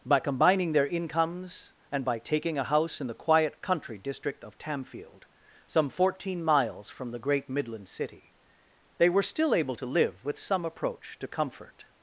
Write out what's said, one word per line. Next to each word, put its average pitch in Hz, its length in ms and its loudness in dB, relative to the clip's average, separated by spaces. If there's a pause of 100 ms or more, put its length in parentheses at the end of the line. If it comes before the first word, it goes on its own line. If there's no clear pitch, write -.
By 139 160 2
combining 165 520 2
their 143 160 4
incomes, 170 840 -4 (180)
and 139 120 -2
by 120 140 0
taking 156 400 -2
a 135 60 -2
house 151 360 2
in 135 80 -4
the 117 60 -6
quiet 156 480 2
country 147 380 -2
district 135 440 -6
of 107 140 -16
Tamfield, 123 680 -10 (400)
some 151 220 2
fourteen 185 540 0
miles 120 460 2
from 123 220 -8
the 120 80 -6
great 139 280 0
Midland 117 400 -4
city, - 460 -8 (640)
they 175 120 6
were 185 120 4
still 302 320 2
able 139 220 2
to 120 120 -4
live 123 400 0
with 143 140 -4
some 185 260 -2
approach - 540 -6
to 131 80 -8
comfort. - 600 -6 (160)